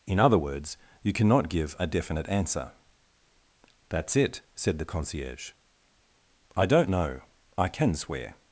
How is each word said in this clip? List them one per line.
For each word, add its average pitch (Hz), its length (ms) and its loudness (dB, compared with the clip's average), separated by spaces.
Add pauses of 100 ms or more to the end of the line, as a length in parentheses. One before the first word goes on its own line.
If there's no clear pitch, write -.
"In 95 140 0
other 113 180 8
words, 71 400 -2 (260)
you 101 100 0
cannot 107 360 4
give 80 300 -2
a 90 80 -2
definite 80 420 -4
answer." 85 440 -2 (1160)
"That's - 260 -4
it," - 260 0 (140)
said 85 220 -2
the 82 80 -6
concierge. 71 640 -8 (1040)
"I 95 100 4
don't 139 240 4
know; 80 340 0 (340)
I 90 120 0
can 147 260 0
swear. 64 420 -8 (160)